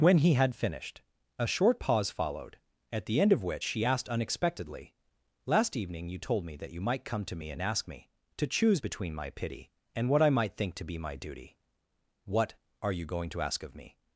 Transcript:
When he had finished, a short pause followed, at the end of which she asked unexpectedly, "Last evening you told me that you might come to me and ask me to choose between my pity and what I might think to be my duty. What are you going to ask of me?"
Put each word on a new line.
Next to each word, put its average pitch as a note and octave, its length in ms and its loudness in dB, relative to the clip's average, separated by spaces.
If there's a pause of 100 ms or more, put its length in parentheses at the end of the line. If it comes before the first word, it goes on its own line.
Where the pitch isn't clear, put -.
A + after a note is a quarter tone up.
When F3 160 8
he D#3 160 6
had B2+ 220 4
finished, - 480 -4 (340)
a A#2+ 80 0
short A3 340 2
pause A2 300 2
followed, D2 480 -6 (340)
at A2 140 -4
the A#2 160 2
end G#3 100 6
of C3 120 4
which D#2+ 200 -2
she - 240 -2
asked B2+ 220 0
unexpectedly, A2 880 -4 (500)
"Last F#3+ 300 2
evening F2 320 -4
you F2+ 100 -6
told F#2+ 280 -2
me D#2+ 100 -8
that D2+ 160 -10
you E2 80 -8
might A#2 240 -2
come G#2 220 -4
to - 100 -8
me D#2 160 -6
and C#2+ 100 -6
ask G#2 240 -2
me C#2+ 240 -14 (280)
to D3 100 0
choose G#3 320 4
between F2 380 -4
my D2 160 -6
pity - 400 -8 (240)
and A#2+ 160 0
what D3 100 4
I D#3 80 8
might A#2 260 2
think F#2+ 200 -2
to E2+ 160 -8
be E2+ 80 -4
my D2+ 180 -6
duty. C2 400 -12 (720)
What G#2 260 0 (300)
are G2+ 100 2
you E2+ 140 -2
going E2+ 240 -2
to E2+ 100 -4
ask D2 220 -2
of C2+ 120 -12
me?" C2 220 -18 (180)